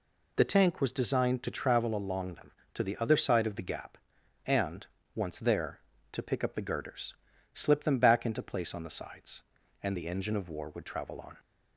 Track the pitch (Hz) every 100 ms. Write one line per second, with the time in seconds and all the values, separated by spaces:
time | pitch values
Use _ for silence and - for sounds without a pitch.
0 | _ _ _ - - 196 185 - 135 -
1 | 117 131 127 127 - - 135 120 113 107
2 | 98 95 92 82 78 _ _ - 98 -
3 | 117 151 - 120 110 101 90 73 - -
4 | _ _ _ _ - 135 80 90 - _
5 | _ - 104 - 113 101 76 - _ _
6 | _ - - 127 117 - 98 78 - -
7 | - - _ _ _ - - 147 - 131
8 | 120 120 117 110 - 98 87 85 82 -
9 | - - - - _ _ _ _ 101 95
10 | 82 95 95 107 87 76 76 85 82 78
11 | 71 73 76 - _ _ _